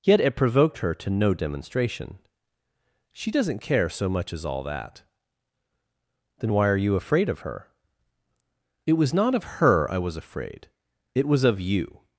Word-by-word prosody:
Yet 205 +2 +7
it 135 - +2
provoked 135 +4 +3
her 85 -2 -1
to - - -8
no 100 0 +2
demonstration. 90 - -5 0.9
She - - -6
doesn't - - 0
care - - +1
so 100 - -3
much 90 -2 -4
as 85 0 -8
all 65 -3 -5
that." 75 0 -9 1.4
"Then 110 -1 -2
why 105 0 +3
are 100 -1 +3
you 100 0 +1
afraid 95 - +1
of - - -4
her?" - - -11 1.2
"It 160 - +4
was 155 -5 +2
not 210 +8 +3
of 230 - -1
her - - +3
I 95 - -3
was 90 -2 -4
afraid. - - -11 0.5
It 135 +2 +1
was 145 -3 +3
of 110 -6 +4
you." 95 0 -4
100 Hz, 165 wpm, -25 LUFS, 90-135 Hz, 1.4 s, Yet